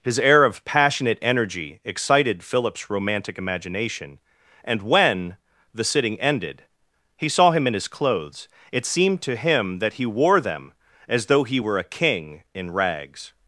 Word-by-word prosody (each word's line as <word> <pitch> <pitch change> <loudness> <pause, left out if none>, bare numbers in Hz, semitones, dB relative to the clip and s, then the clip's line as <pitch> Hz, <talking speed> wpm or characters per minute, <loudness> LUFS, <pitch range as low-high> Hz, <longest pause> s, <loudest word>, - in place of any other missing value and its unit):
His 125 -3 -2
air 145 +1 +7
of - - 0
passionate 145 -5 +2
energy 95 - -2
excited 140 -11 +1
Philip's 125 -1 -3
romantic 100 0 -4
imagination, 95 -3 -6 0.4
and - - -3
when, 90 0 +3 0.4
the - - -4
sitting 110 -1 0
ended, 140 -2 -2 0.5
he 155 - -3
saw 175 +3 +6
him 160 -6 +1
in 125 - +1
his 95 - -4
clothes, 75 -2 -4 0.2
it 125 0 -3
seemed 185 +6 +1
to 135 -5 -4
him 110 - 0
that 110 +1 -1
he 125 - -5
wore 155 - +3
them 70 - -8 0.3
as 120 -3 -1
though 140 0 +4
he 130 0 -2
were 105 -5 -2
a 95 - -2
king 75 +2 -2
in 90 -2 -9
rags. 75 -7 -4
110 Hz, 160 wpm, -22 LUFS, 90-140 Hz, 0.5 s, air